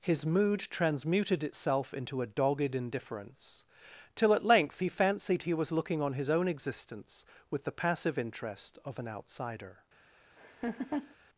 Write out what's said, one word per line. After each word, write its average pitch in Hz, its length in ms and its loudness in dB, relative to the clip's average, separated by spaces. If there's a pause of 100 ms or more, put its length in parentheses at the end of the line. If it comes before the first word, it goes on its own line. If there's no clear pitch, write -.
His 147 240 2
mood 202 340 4
transmuted 165 840 0
itself 139 500 0
into 131 300 -4
a 120 40 -2
dogged 139 460 2
indifference 120 920 -6 (480)
till 214 200 6
at - 100 4
length 202 380 4
he 185 80 0
fancied 190 560 2
he 170 100 0
was 160 160 0
looking 160 320 0
on 139 120 0
his 135 160 -2
own 170 180 4
existence - 760 -6 (280)
with 143 120 -4
the 135 80 -2
passive 170 460 0
interest 113 680 -6
of 135 140 -8
an 123 80 -6
outsider. 104 800 -8 (1500)